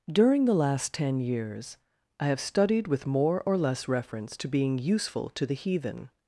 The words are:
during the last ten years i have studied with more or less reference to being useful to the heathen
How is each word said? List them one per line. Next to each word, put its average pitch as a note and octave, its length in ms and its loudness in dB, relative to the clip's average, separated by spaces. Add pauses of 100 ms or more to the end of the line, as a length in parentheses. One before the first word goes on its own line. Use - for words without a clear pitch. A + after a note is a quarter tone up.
during B3+ 360 6
the A#3+ 80 4
last C#3+ 400 2
ten C3+ 260 0
years A2+ 580 -4 (420)
i D3 80 -2
have C#3 140 0
studied G#3 480 2
with C#3 200 -2
more C#3+ 360 2
or G3 140 0
less C3+ 320 0
reference A#2+ 480 -4
to - 100 -8
being C3+ 320 0
useful E3 520 -2
to - 140 -4
the C3+ 100 -4
heathen C#3 540 -4 (200)